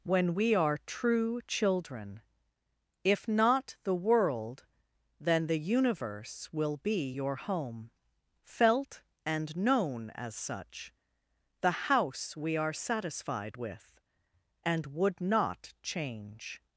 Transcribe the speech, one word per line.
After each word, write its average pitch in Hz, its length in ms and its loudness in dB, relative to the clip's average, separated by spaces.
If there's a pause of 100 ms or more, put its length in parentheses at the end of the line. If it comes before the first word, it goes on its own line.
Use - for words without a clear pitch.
When 180 300 2
we 214 220 2
are 151 320 2
true 233 580 0
children, 131 760 -2 (800)
if 196 240 2
not 226 560 2
the 190 100 0
world, 175 720 2 (540)
then 165 260 2
the 160 140 0
universe 160 920 -2
will 151 260 -2
be 165 340 -2
your 135 260 -2
home, 120 540 -4 (520)
felt 233 600 2 (240)
and 156 320 -2
known 175 540 0
as 117 220 -6
such, - 600 -10 (680)
the 180 120 4
house - 640 0
we 160 220 -2
are 156 160 0
satisfied 143 880 -6
with, 113 440 -8 (640)
and 165 220 0
would 175 340 0
not 180 640 0
change. 113 800 -8 (160)